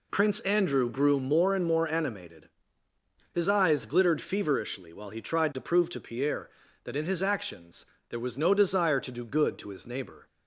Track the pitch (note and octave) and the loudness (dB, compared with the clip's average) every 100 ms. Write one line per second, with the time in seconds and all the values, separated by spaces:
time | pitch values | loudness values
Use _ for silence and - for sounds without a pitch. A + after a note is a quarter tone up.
0 | _ - G#3 G3+ F#3+ G#3 F#3 C#3 B2 A#2 | _ 2 4 4 2 0 2 2 0 2
1 | C#3+ C#3+ C3 D#3 F#3 G3 E3+ E3 D#3+ D#3+ | 2 2 2 2 2 2 0 0 0 0
2 | D3+ G2+ F2 E2 - _ _ _ _ _ | -2 -6 -12 -16 -20 _ _ _ _ _
3 | _ _ _ F3 E3+ G3+ F#3 D3 A2+ D#3 | _ _ _ 0 2 4 4 2 2 2
4 | F3+ D3+ - G3+ D#3+ B2+ G#2 - F2 F2 | 4 2 0 -2 0 0 -2 -8 -10 -12
5 | G#2 A2 - E3 D#3 C3+ - F3 E3+ B2 | -10 -8 -4 0 0 -2 0 2 2 -4
6 | - A#2 D3 A#2+ F2 _ _ _ - C3 | -6 -4 -2 -4 -8 _ _ _ -8 -6
7 | D#3 F3 F#3+ G3+ - F#2 E2+ - - _ | -2 -2 0 -2 -4 -10 -12 -14 -14 _
8 | _ A#2+ B2 A#2 E3 G3 G3 F#3 E3 C#3 | _ -6 -4 0 2 4 4 4 2 0
9 | - B2 A#2 D3 C#3 G2+ G#2 F#2+ A#2 B2+ | -2 -8 -2 0 0 0 -10 -10 -8 -6
10 | A#2+ D#2 - _ | -8 -14 -20 _